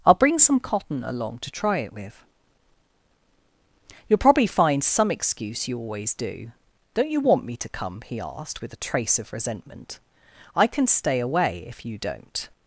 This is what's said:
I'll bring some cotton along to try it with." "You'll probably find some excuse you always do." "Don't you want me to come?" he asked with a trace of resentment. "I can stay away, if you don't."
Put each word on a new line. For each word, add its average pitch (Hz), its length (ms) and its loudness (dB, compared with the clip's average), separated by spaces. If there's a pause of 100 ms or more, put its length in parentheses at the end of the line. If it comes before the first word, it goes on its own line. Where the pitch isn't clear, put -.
I'll 175 80 10
bring 294 260 6
some 277 200 6
cotton 156 440 -4
along 117 360 -6
to - 120 -12
try 202 280 -2
it 107 140 -8
with." 98 340 -14 (1800)
"You'll 214 100 4
probably 269 300 6
find 147 360 4
some 214 280 2
excuse - 560 -4
you 123 100 -4
always 107 360 -6
do." 107 400 -8 (420)
"Don't 302 160 0
you 302 100 0
want 240 240 4
me 117 140 -8
to - 100 -8
come?" 95 340 -8
he 117 180 -8
asked 87 420 -10
with 123 100 -10
a - 40 -14
trace - 420 -2
of 110 140 -8
resentment. - 680 -10 (560)
"I 190 100 6
can 262 200 0
stay 135 340 0
away, 120 480 -2
if - 160 -16
you 110 140 -8
don't." - 500 -8 (180)